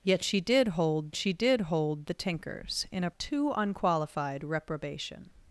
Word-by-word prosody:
Yet 190 -1 +4
she 200 - +3
did 250 +5 +5
hold 155 -4 0
she 195 -3 +1
did 240 +4 +4
hold 155 -3 -1
the 175 - -2
Tinkers 175 -3 -3
in 185 -2 -3
a 175 - -1
too 290 -1 0
unqualified 160 -9 0
reprobation. 155 -1 -6
175 Hz, 155 wpm, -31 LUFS, 155-200 Hz, -, did